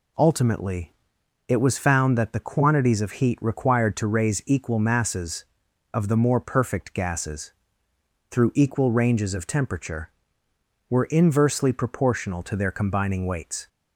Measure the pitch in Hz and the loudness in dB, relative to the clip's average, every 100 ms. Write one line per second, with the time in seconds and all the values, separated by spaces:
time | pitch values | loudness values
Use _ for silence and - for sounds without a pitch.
0 | _ - 156 - 123 110 98 90 82 _ | _ 2 2 4 0 0 -4 -6 -8 _
1 | _ _ _ _ - 123 131 - 143 135 | _ _ _ _ -2 2 2 2 2 2
2 | 131 117 110 110 - - 143 151 127 104 | 2 2 0 -4 -4 0 2 4 2 2
3 | 104 - 127 - 110 - 135 123 113 - | -2 0 -2 0 -4 -2 0 2 0 0
4 | 107 110 110 101 - 139 131 113 110 120 | -2 0 0 -2 -2 -2 0 0 2 0
5 | 110 95 85 - _ _ _ _ _ 110 | -2 -6 -8 -10 _ _ _ _ _ -6
6 | 101 113 120 123 - 131 123 95 - - | 0 2 2 0 0 -2 0 -4 -6 -6
7 | 90 87 78 76 - _ _ _ _ _ | -4 -4 -8 -10 -14 _ _ _ _ _
8 | _ _ _ 123 117 - 139 - 131 113 | _ _ _ 0 2 2 0 2 0 2
9 | 120 113 104 95 - 151 131 87 - 80 | 2 0 -2 -6 -4 -4 -4 -6 -8 -10
10 | 80 _ _ _ _ _ _ _ _ 123 | -10 _ _ _ _ _ _ _ _ -2
11 | 123 156 175 143 147 - 135 123 120 - | 2 4 4 4 2 2 0 0 -6 0
12 | 131 113 104 87 - 98 98 - 101 98 | 0 0 -4 -8 -6 -4 -4 -2 -2 0
13 | 98 95 92 87 - - - _ _ | -2 -2 -4 -6 -8 -12 -12 _ _